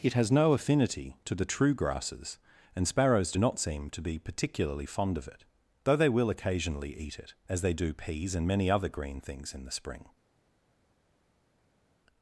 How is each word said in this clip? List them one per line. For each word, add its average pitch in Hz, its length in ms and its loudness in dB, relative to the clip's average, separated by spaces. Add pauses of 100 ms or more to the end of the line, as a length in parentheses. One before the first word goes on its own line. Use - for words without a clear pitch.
It 127 120 2
has 117 180 4
no 151 220 6
affinity 117 720 2
to - 100 -2
the 90 100 2
true 143 300 2
grasses, 67 640 -4 (360)
and 90 120 0
sparrows 123 440 4
do 95 80 0
not 98 220 2
seem 73 320 -6
to - 120 -10
be 80 180 -4
particularly 73 680 -4
fond 95 320 -2
of 65 100 -8
it, - 200 -18 (400)
though 139 100 4
they 151 140 4
will 117 200 4
occasionally 82 680 -2
eat 76 200 -10
it - 160 -18 (140)
as 90 140 -2
they 92 100 2
do 82 220 0
peas 90 420 -6
and 82 100 0
many 95 240 2
other 95 200 2
green 69 320 -8
things 71 320 -12
in 67 100 -12
the 65 80 -12
spring. - 380 -12 (2000)